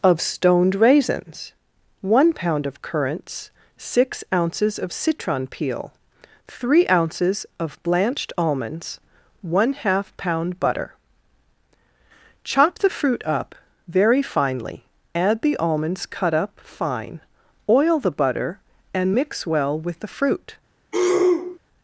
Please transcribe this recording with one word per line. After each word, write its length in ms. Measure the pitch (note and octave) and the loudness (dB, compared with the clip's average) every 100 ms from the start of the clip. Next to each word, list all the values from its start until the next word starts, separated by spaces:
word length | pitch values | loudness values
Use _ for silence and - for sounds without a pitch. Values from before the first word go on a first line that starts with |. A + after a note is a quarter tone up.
of 160 | F#3+ E3+ | 4 2
stoned 560 | - - F3+ F3+ F#3 | -2 0 4 4 2
raisins, 760 | F#3+ A3+ D4 - - - - - _ _ _ _ _ | 4 6 6 2 -4 -8 -18 -20 _ _ _ _ _
one 320 | F#3+ A#3 E4 | 2 4 4
pound 320 | - F3 D3+ | 2 -2 -2
of 160 | C#3 - | -4 -8
currants, 680 | - D#3 C3+ E3 - - - _ _ _ | -6 -4 -2 -4 -10 -16 -16 _ _ _
six 460 | - B3 C4 - - | -2 0 0 -4 -4
ounces 460 | F#3 E3+ - G#3+ - | 0 0 0 -4 -2
of 140 | F3+ | -8
citron 540 | - - D#4 - C3+ C3 | -4 -4 -2 -4 -4 -4
peel, 460 | - C#3 A#2 - _ _ _ - _ - | -4 -4 -4 -8 _ _ _ -20 _ -20
three 400 | - A#3+ D#4 - | -8 2 4 4
ounces 580 | F3+ E3 - F3+ G3+ - - | 2 2 0 -2 -2 -10 -8
of 220 | D#3+ - | -8 -4
blanched 500 | E3+ F3 G#3+ C#4 - - | -2 0 0 -2 -6 -2
almonds, 600 | E3 C#3 A2+ E3 - - _ _ _ _ | 0 -2 -4 -8 -12 -16 _ _ _ _
one 300 | E3+ F3 A#3+ | -2 0 0
half 440 | C4 G#3+ F#3+ G3 - | 0 0 0 -2 -8
pound 420 | F#3 E3 E3+ F3+ | -4 -2 -4 -2
butter. 340 | C3+ - - _ _ _ _ _ _ _ _ _ _ _ _ _ _ _ | -2 -2 -6 _ _ _ _ _ _ _ _ _ _ _ _ _ _ _
Chop 340 | - - D#4+ - | -4 2 2 4
the 120 | G4 | 0
fruit 320 | - C#4 A#3+ - | 2 -2 0 -2
up 280 | C#3 A#2+ - _ _ - | -2 -4 -14 _ _ -2
very 340 | F3+ G#3+ C4 | 2 4 4
finely, 600 | C4+ - C#3 C3 - - _ _ _ | 2 0 0 -2 -6 -10 _ _ _
add 280 | E3+ F#3 A3+ | 0 0 2
the 140 | D4 - | 0 0
almonds 500 | E3 D#3 D#3 E3 - | 0 0 -2 -4 -8
cut 280 | - F3 | -4 0
up 260 | D#3 G3 _ | 0 -2 _
fine, 580 | - - D#3+ A#2+ G#2+ - _ _ _ _ - | -20 -6 -4 -4 -8 -14 _ _ _ _ 2
oil 280 | B3 E4 D#4+ | 4 4 2
the 140 | G3+ | 0
butter 480 | D3 C3+ A2+ C3 G3+ _ _ _ | 0 0 0 -4 -6 _ _ _
and 220 | F3+ F#3 | -2 0
mix 320 | G#3+ D4 - - | 0 -2 -6 -2
well 320 | D#3+ C#3 D#3 | 0 0 -2
with 220 | E3 E3 | -6 -8
the 80 | G#3 | -12
fruit. 480 | - C#4 - - - _ _ _ - F4+ F4 F4+ E4 - - _ _ | -2 -2 -2 -6 -20 _ _ _ 0 2 4 2 2 -4 -14 _ _